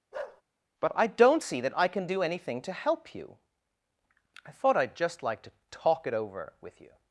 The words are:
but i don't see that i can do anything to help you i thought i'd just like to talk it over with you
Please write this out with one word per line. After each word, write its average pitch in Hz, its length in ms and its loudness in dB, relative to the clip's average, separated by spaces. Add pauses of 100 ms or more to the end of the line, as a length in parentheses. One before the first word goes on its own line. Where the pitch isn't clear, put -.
(800)
but - 160 -2
i 220 120 4
don't 254 360 6
see 147 200 -4
that 127 160 -2
i 180 120 4
can 185 200 -4
do 190 160 -2
anything 160 400 -4
to 190 100 -8
help 320 420 -4
you - 240 -14 (1080)
i 147 60 -18
thought 262 240 2
i'd 139 200 0
just 170 260 -4
like 113 200 -4
to - 100 -20 (180)
talk - 360 0
it 123 80 -2
over 95 460 -6
with 87 200 -16
you 73 120 -20 (200)